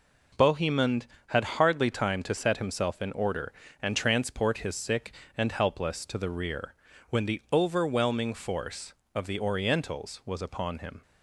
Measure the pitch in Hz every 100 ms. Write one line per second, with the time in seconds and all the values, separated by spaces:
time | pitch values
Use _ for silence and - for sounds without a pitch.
0 | _ _ _ - 139 151 160 143 127 123
1 | - - - 120 113 - 160 156 127 -
2 | 104 95 - 104 117 107 101 - 92 -
3 | 98 - 101 82 - - - - 101 104
4 | 113 113 123 - 110 113 101 - - 113
5 | - - - - 113 - 101 - 85 -
6 | - 104 92 87 87 73 - _ _ -
7 | _ 117 104 110 _ 151 180 175 165 120
8 | 120 117 117 110 - 87 - - - _
9 | _ 107 95 98 101 98 101 160 - 73
10 | - - - 90 92 - 87 85 82 82
11 | _ _